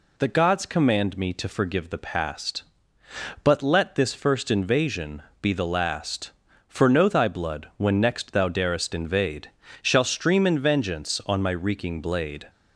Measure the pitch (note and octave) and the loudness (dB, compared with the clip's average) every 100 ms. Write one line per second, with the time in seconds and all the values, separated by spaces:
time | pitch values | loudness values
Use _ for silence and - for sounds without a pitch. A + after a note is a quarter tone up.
0 | _ _ C3+ - E3+ F#3+ - F3+ C#3 G#2 | _ _ 0 2 2 2 -2 2 4 4
1 | G2+ F#2 F#2 F2+ G2 - F#2+ F#2 E2 E2 | 0 -2 -4 -4 -6 -4 -2 -2 -6 -10
2 | - E2+ D2+ C#2+ - - _ _ _ _ | -6 -4 -4 -6 -10 -10 _ _ _ _
3 | - - - - C#3+ D3 C3+ F3 - - | -18 -14 -14 0 2 2 4 2 2 0
4 | B2+ - C#3+ C3 - G#2 F#2 C3 D#3+ F#2 | -2 0 -2 -2 0 0 2 0 -2 -6
5 | D2+ D2+ - _ G2+ F#2 F2 F2 F2 D2+ | -8 -12 -16 _ -2 0 -2 0 -2 -4
6 | - - - _ _ _ _ - C3 C3+ | -8 -12 -12 _ _ _ _ 2 6 6
7 | G3 E3 A2+ F2+ E2 D2+ - _ G2+ G2+ | 4 4 0 -2 -4 -6 -12 _ 2 4
8 | A#2 - - G#2 F#2 F2 F2+ E2+ - E2+ | 2 0 -2 0 2 0 0 -2 -4 -4
9 | D#2+ F#2+ F2+ D2+ - _ - - - C3 | -2 0 0 -4 -14 _ -20 -8 0 2
10 | B2+ - E3 F#3+ F#3+ D#3 C#3+ D3 G2 D#2+ | 2 -2 2 2 2 2 2 0 0 -6
11 | - - - G2 F#2+ F2 F#2+ G2 F2 E2 | -6 -8 -2 0 0 -2 -4 -4 -6 -6
12 | D#2+ F2 D#2 D2+ - _ _ | -4 -4 -4 -8 -16 _ _